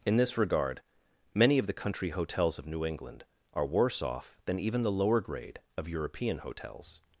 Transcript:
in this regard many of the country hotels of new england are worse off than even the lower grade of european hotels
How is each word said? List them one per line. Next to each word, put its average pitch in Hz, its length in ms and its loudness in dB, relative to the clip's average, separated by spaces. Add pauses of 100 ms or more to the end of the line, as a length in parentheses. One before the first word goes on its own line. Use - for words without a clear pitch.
in 107 120 4
this 127 200 4
regard 78 460 2 (540)
many 131 240 6
of 104 80 0
the 98 60 -4
country - 360 -4
hotels 82 480 0
of 71 80 -10
new 80 180 -4
england 76 400 -6 (300)
are 76 120 0
worse 101 360 2
off 64 340 -6 (100)
than 92 120 0
even 110 240 0
the 110 100 2
lower 101 300 4
grade 71 380 -8 (180)
of 82 100 -6
european 82 520 -4
hotels - 640 -12 (200)